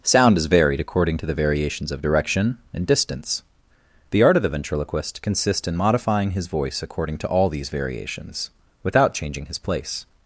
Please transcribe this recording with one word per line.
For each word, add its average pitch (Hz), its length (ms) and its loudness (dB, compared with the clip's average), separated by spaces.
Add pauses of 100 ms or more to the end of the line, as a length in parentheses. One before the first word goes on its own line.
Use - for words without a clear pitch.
Sound 123 340 6
is 80 100 0
varied 76 320 4
according 82 400 0
to - 80 -6
the 78 100 -2
variations 73 560 -2
of 71 120 -8
direction 78 580 0 (140)
and 87 140 -4
distance. - 560 -2 (680)
The 104 120 4
art 175 140 6
of 139 60 4
the 87 60 0
ventriloquist 76 720 -4
consists - 460 -2
in 85 100 -2
modifying 104 540 2
his 90 160 -4
voice 69 360 -4
according 78 360 -6
to - 80 -6
all 92 220 2
these 71 200 -4
variations, - 800 -8 (320)
without 131 320 2
changing 71 320 -8
his - 120 -14
place. - 480 -6 (180)